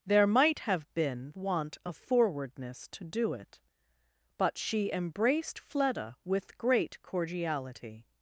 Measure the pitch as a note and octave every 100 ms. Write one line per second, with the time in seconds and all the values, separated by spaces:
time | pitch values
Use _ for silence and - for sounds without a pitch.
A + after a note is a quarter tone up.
0 | F#3 G#3 G3+ A3+ D#4 - - F3+ D3 -
1 | D3+ B2 C3+ F#3+ F#3+ F3 D3+ - F3 D#3+
2 | - B3 A3 C#3+ C3+ - B2 B2+ - -
3 | E3 G#3+ A3 A#2+ G2 - _ _ _ _
4 | _ _ _ - F#3 - - A3 G3+ F#3
5 | F3 D#3 A#3 D#4 - - _ C#4+ C#4 F#3+
6 | A2 B2+ F3+ F#3+ - - A#3+ B3 E3 -
7 | - F#3 E3 F3 E3 D3 C3 B2 A2+ A2
8 | - _